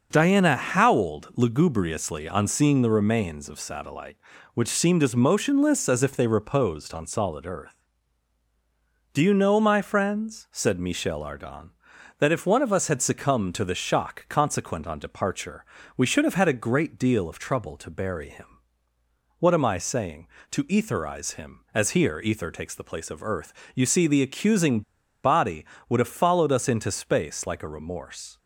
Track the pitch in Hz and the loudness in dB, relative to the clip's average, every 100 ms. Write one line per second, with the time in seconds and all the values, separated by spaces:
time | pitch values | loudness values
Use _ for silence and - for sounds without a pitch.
0 | _ 151 170 202 180 123 - 185 233 160 | _ 2 4 6 4 2 0 4 4 4
1 | 87 73 - - 120 113 175 110 85 78 | 0 -6 -8 0 2 4 2 2 -2 -4
2 | - 80 78 95 101 - 147 139 120 110 | -6 -6 -4 -2 -2 2 4 4 4 4
3 | 104 113 92 73 71 76 - 73 73 71 | 2 0 -2 -8 -14 -14 -10 -10 -10 -14
4 | 71 - - - - - 113 - 170 180 | -16 -18 -20 -20 -8 -4 -2 2 2 4
5 | 139 120 131 208 - 277 294 285 - 123 | 4 4 4 4 2 2 4 2 2 2
6 | 131 - 120 107 - 139 110 78 - 82 | 0 0 2 0 0 0 0 -4 -10 -12
7 | 80 - 98 73 80 82 - _ _ _ | -6 -4 -4 -4 -10 -12 -14 _ _ _
8 | _ _ _ _ _ _ _ _ _ _ | _ _ _ _ _ _ _ _ _ _
9 | _ 127 180 196 196 208 214 208 190 202 | _ 0 2 4 4 4 4 2 2 0
10 | 202 208 220 - - - - 90 90 87 | 0 -2 -6 -12 -16 -2 -2 0 -2 -2
11 | 95 78 73 71 69 71 80 _ _ - | -4 -6 -8 -12 -14 -16 -18 _ _ -20
12 | - _ 147 165 180 233 269 190 - 143 | -20 _ 0 2 2 2 2 0 0 -2
13 | - - - 127 92 - 92 90 - 147 | -2 0 0 0 0 -4 -4 -4 -2 -2
14 | 85 - - - 147 - - 85 78 78 | -2 -12 -4 -2 0 -2 -6 -8 -8 -10
15 | 80 - 98 - - 73 - - - - | -10 -4 -4 -4 -12 -14 -20 -20 -14 -2
16 | 127 - 302 - 185 127 113 131 165 - | 2 2 2 2 2 0 0 0 -2 -2
17 | 127 117 82 - - 131 90 - - 80 | 0 2 -2 -8 -6 -4 -4 -14 -14 -8
18 | 95 85 - - - _ _ _ _ _ | -6 -6 -10 -16 -20 _ _ _ _ _
19 | _ _ _ _ 170 170 123 92 - 127 | _ _ _ _ 2 2 0 -2 -4 -4
20 | 92 76 - - - - 143 202 214 104 | -6 -10 -20 -20 -8 -6 0 0 0 -4
21 | 76 71 - - 71 67 _ 113 104 180 | -4 -8 -10 -10 -14 -18 _ 0 2 2
22 | 131 78 107 107 82 - 82 - - 82 | 2 0 -4 -4 -6 -8 -12 -12 -12 -12
23 | - 80 107 92 - - - - 127 185 | -10 -10 -6 -8 -8 -20 -12 -2 2 4
24 | 165 143 131 - 208 220 165 113 - _ | 4 2 0 0 0 2 2 0 -4 _
25 | _ _ 127 165 120 78 - - _ 120 | _ _ 2 2 2 -6 -14 -20 _ 0
26 | 117 - 175 180 151 127 - 113 107 - | 0 2 2 4 4 2 2 0 -2 -6
27 | - 139 76 - - 82 82 76 80 87 | -2 -2 -2 -8 -8 -8 -8 -10 -8 -10
28 | 65 - - - | -10 -16 -18 -20